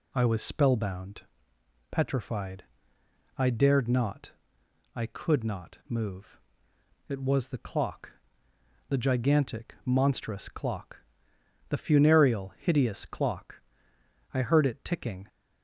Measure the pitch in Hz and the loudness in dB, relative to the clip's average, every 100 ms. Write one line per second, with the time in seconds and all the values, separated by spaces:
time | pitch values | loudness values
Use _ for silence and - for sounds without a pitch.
0 | _ 127 120 113 - - 139 123 104 92 | _ 0 2 2 -2 2 4 4 0 -6
1 | 92 104 _ _ _ _ _ _ _ - | -10 -14 _ _ _ _ _ _ _ -4
2 | 147 127 - 107 95 95 - _ _ _ | -2 -4 -4 -6 -6 -10 -16 _ _ _
3 | _ _ _ - 127 113 139 139 117 127 | _ _ _ -2 -2 2 2 2 0 -2
4 | 110 - - _ _ _ _ _ _ 127 | -2 -6 -20 _ _ _ _ _ _ -8
5 | 117 - - 143 110 95 85 - _ 117 | -8 -6 0 0 0 -6 -10 -20 _ -4
6 | 107 92 - _ _ _ _ _ _ _ | -4 -6 -16 _ _ _ _ _ _ _
7 | _ 139 131 139 127 131 - 156 117 - | _ -6 0 -2 -2 -10 -6 -4 -4 -6
8 | - _ _ _ _ _ _ _ _ 135 | -20 _ _ _ _ _ _ _ _ -2
9 | 131 127 123 147 139 110 - - - 127 | 0 0 2 2 0 -6 -12 -10 0 2
10 | 139 135 - 101 - - 127 95 - - | 2 0 -6 -8 -10 -8 -6 -6 -10 -20
11 | _ _ _ _ _ _ _ 147 - 147 | _ _ _ _ _ _ _ -8 2 4
12 | 151 160 139 110 92 - - 147 120 98 | 6 6 6 2 -6 -4 0 2 0 -4
13 | - - 135 92 - - _ _ _ _ | -12 -4 -2 -2 -10 -20 _ _ _ _
14 | _ _ _ 131 117 156 143 - - - | _ _ _ -4 4 4 4 -4 -6 -6
15 | 117 92 101 _ _ _ | -6 -10 -14 _ _ _